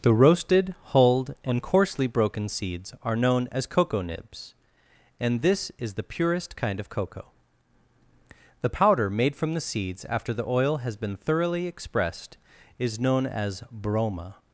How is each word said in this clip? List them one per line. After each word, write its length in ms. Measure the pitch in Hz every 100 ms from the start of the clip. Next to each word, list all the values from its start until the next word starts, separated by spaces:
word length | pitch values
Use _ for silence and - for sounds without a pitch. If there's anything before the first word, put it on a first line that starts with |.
The 100 | 123
roasted, 580 | 110 139 175 - 185 185 -
hulled 540 | - 135 123 127 131 -
and 180 | 131 123
coarsely 460 | - 190 196 - 127
broken 420 | 117 107 - 104
seeds 460 | - 95 87 95 -
are 120 | 120
known 320 | 113 123 127 123
as 160 | 131 -
cocoa 340 | - 175 104
nibs, 540 | 87 82 - - - _ _ _ _ _ _ _
and 240 | 120 120
this 280 | 156 196 - -
is 160 | 117
the 80 | 98
purest 540 | - - 170 175 -
kind 240 | - 113 98
of 100 | 101
cocoa. 420 | - 95 - - _ _ _ _ _ _ _ _ _ _ - _ _
The 60 | 123
powder 420 | - 208 170 101
made 260 | 104 131 143
from 180 | 156
the 60 | 160
seeds 460 | - 113 92 90 -
after 240 | 117 -
the 140 | 110 -
oil 320 | 127 135 151
has 180 | 123 104
been 220 | 104 98
thoroughly 480 | - 160 175 175 175
expressed 720 | - - 117 85 - - - _ - - -
is 220 | 123 107
known 260 | 131 131 131
as 360 | - 101 95 -
broma. 640 | 110 104 110 113 90 87 98 _